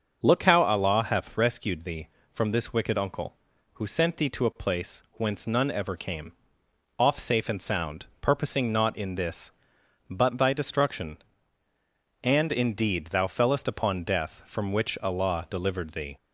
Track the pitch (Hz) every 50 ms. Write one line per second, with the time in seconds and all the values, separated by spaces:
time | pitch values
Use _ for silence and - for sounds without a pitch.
0 | _ _ _ _ - 120 175 - - - 170 175 139 98 107 101 98 98 101 110
1 | 113 - - 95 - - - - 117 120 - - - 104 90 78 82 90 82 80
2 | 78 _ _ _ _ _ _ - 113 107 104 120 - - - 117 107 - 107 101
3 | 98 95 - - 85 - _ _ _ _ _ _ _ _ _ - 110 101 - -
4 | 165 170 165 - 151 135 - - 127 113 - - - 104 90 87 87 - - -
5 | _ _ _ - 113 107 104 - - 113 110 123 135 143 92 101 95 - 92 -
6 | - - 87 78 76 - _ _ _ _ _ _ _ _ _ _ _ _ _ -
7 | 120 139 - - - - 123 113 - - 107 98 - - 107 87 85 76 73 90
8 | - - _ _ - - 143 - - - - 143 127 117 110 110 110 113 - -
9 | 101 95 92 92 90 85 - - - - _ _ _ _ _ _ _ _ _ _
10 | _ _ - 92 123 127 117 123 135 131 139 143 135 - - 143 143 139 - -
11 | 90 78 76 _ _ _ _ _ _ _ _ _ _ _ _ _ _ _ _ _
12 | _ _ _ _ - 123 135 147 160 160 - 120 123 120 104 101 110 107 95 82
13 | 78 82 - 92 92 95 - - 120 123 139 139 - - - - - 104 95 92
14 | 85 - 98 87 78 - - - - - - 113 104 98 98 107 110 - - -
15 | - 98 90 90 95 95 87 82 80 - - 90 90 98 90 92 85 78 - 82
16 | 73 71 69 _ _ _